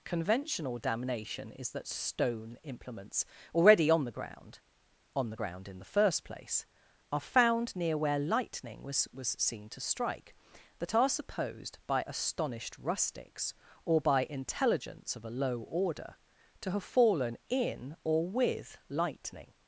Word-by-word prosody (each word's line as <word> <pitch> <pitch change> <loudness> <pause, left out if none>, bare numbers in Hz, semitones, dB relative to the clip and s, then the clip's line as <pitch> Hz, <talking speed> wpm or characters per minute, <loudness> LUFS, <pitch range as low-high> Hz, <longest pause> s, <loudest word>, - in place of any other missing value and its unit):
Conventional 175 - 0
damnation 115 -1 -3
is - - -5
that - - -8
stone 115 -1 -2
implements, 125 -7 -4 0.3
already 170 -1 +9
on 160 -3 +6
the 120 - -6
ground - - -11 0.6
"on 130 -4 0
the 110 - -9
ground 95 -2 -6
in 95 -1 -11
the 95 - -17
first 205 -4 +4
place" - - -3 0.4
are - - 0
found 235 -2 +4
near 165 -3 0
where 145 -1 +1
lightning 145 - -2
was 140 0 +1
was 130 -2 -1
seen 105 -2 0
to - - -11
strike: - - -2 0.4
that 170 +6 -5
are 250 +4 +6
supposed - - -4
by - - +2
astonished 130 -9 -3
rustics, - - -2 0.3
or 160 -1 +4
by 135 -2 +4
intelligence 135 -3 -1
of 115 - -13
a 115 +1 -7
low 130 -2 -1
order, 175 -1 -3 0.4
to 190 - -4
have 200 0 -2
fallen 170 - +4
in 170 - -2
or 160 +1 +2
with 245 +8 -1
lightning. - - -4
150 Hz, 145 wpm, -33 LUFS, 120-185 Hz, 0.6 s, already